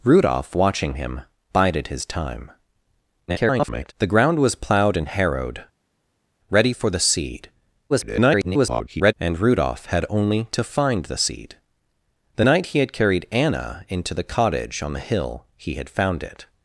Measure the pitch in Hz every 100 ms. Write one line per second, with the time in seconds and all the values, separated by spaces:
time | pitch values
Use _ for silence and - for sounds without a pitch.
0 | 120 175 - 64 - 90 98 - 73 67
1 | 64 64 - _ _ 95 95 78 - 67
2 | - 90 73 58 - _ _ _ _ _
3 | _ _ - 87 117 131 147 57 - -
4 | 101 110 139 170 131 - - 101 104 90
5 | 80 101 92 67 62 62 - _ _ _
6 | _ _ _ _ _ 101 123 123 113 87
7 | - - 69 - - _ _ _ _ 139
8 | - - 127 196 180 139 127 58 - 76
9 | 101 - 85 82 113 120 65 - - 87
10 | 82 104 104 107 113 - 117 - 143 113
11 | 76 - - - - - _ _ _ _
12 | _ _ _ - 117 165 180 147 131 -
13 | 107 92 - 113 151 67 60 - - 92
14 | - - 90 - 110 69 57 - 76 69
15 | - 107 62 62 _ _ - 67 65 -
16 | 95 82 - - - _